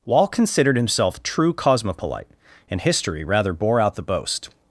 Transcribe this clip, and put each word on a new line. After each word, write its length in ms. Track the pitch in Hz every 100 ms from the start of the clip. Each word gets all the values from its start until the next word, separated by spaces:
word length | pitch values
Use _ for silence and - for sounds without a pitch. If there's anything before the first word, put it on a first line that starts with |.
Wall 240 | - 131 196
considered 500 | - 220 - 139 123
himself 440 | 117 - 95 -
true 320 | - - 160
cosmopolite, 760 | 165 139 127 107 87 80 57 - _ _ - _
and 120 | 98
history 420 | 165 170 - 78
rather 300 | 78 104 98
bore 260 | 82 107 120
out 160 | 104
the 60 | -
boast. 480 | 85 90 - - - _ _